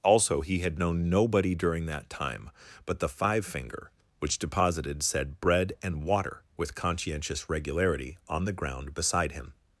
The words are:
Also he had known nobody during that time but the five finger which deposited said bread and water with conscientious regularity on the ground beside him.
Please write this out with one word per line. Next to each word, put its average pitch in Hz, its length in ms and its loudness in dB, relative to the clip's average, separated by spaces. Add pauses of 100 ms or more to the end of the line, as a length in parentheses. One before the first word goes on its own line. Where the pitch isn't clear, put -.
Also 95 380 6
he 90 180 0
had 85 200 -2
known 85 300 2
nobody 98 460 4
during 82 300 0
that 78 240 -8
time 57 400 -6 (360)
but 90 140 -4
the 76 100 0
five 104 360 0
finger - 460 -10 (280)
which - 180 -2
deposited 78 640 0
said 69 400 -2
bread 90 400 4
and 80 220 -4
water 95 400 -2 (120)
with 82 200 -4
conscientious 80 760 -4
regularity 78 680 -2 (100)
on 82 160 0
the 104 80 -2
ground 69 400 -6
beside 82 380 0
him. 62 220 -12 (280)